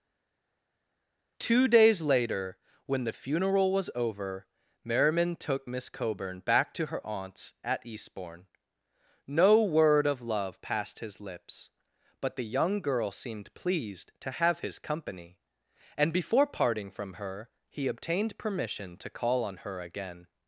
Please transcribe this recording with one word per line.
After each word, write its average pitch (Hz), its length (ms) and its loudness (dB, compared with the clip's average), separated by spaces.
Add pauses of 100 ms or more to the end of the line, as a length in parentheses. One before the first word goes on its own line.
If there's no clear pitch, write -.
(1400)
Two 247 300 4
days 220 340 8
later, 110 560 2 (280)
when 131 180 0
the 113 80 0
funeral 190 600 2
was 196 220 0
over, 101 520 -2 (360)
Merriman 156 540 2
took - 320 -4
Miss 123 240 -6
Coburn 98 500 -4
back 123 360 2
to 160 120 -2
her - 180 -8
aunt's 98 480 -6 (100)
at 127 220 -4
Eastbourne. 95 640 -10 (760)
No 196 380 4
word 156 420 4
of 139 160 0
love 104 400 -2
passed - 380 -4
his 107 200 -8
lips, - 500 -10 (500)
but 135 160 -4
the 123 100 -2
young 160 360 0
girl 123 300 0
seemed 110 420 -6
pleased 127 680 -4
to 135 120 -8
have 170 280 0
his 95 200 -6
company, 92 600 -8 (580)
and 156 140 2
before 226 340 2
parting 113 440 0
from 98 240 -8
her 98 360 -8 (200)
he 139 180 -4
obtained 180 500 -4
permission 107 600 -6
to - 120 -12
call 120 340 0
on 95 140 -6
her 95 240 -8
again. 87 460 -8 (200)